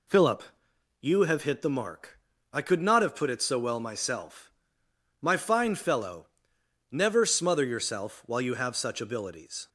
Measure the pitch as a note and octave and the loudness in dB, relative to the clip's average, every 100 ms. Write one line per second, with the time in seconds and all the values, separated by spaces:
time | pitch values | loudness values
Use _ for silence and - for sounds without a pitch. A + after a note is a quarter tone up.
0 | _ G3+ D3+ G#2 - _ _ _ _ _ | _ 6 6 2 -8 _ _ _ _ _
1 | C3+ F#3+ E3 D#3 D3 C#3 D#3 C3 G2+ D#2+ | 0 2 2 2 0 -2 -2 -2 -6 -10
2 | - - _ _ _ C#3+ - F3+ F#3+ A#3 | -20 -20 _ _ _ -6 0 2 4 4
3 | F#3 - D3 A#2+ - C3 A#2+ A#2 A#2 G#2+ | 4 -2 -4 -2 -2 -2 -2 -4 -6 -6
4 | - A#2 D#2+ - - _ _ _ _ _ | -6 -6 -8 -18 -20 _ _ _ _ _
5 | _ _ D#3 F#3 - A3+ A#3+ F#3+ F3 C3+ | _ _ 0 0 2 2 2 0 0 0
6 | G2 E2+ - _ _ _ _ _ _ C#3 | -2 -12 -18 _ _ _ _ _ _ 0
7 | G#3 A3+ G#3+ - F3 E3 C3 A#2 - G#2+ | 2 4 2 2 2 2 0 -2 -4 -6
8 | G#2 - - A#2 B2+ A#2+ B2+ A#2 B2 - | -8 -12 -4 -2 -2 -2 -4 -4 -6 -6
9 | G#2+ A#2+ G2 E2 E2+ - - | -6 -6 -6 -10 -14 -14 -12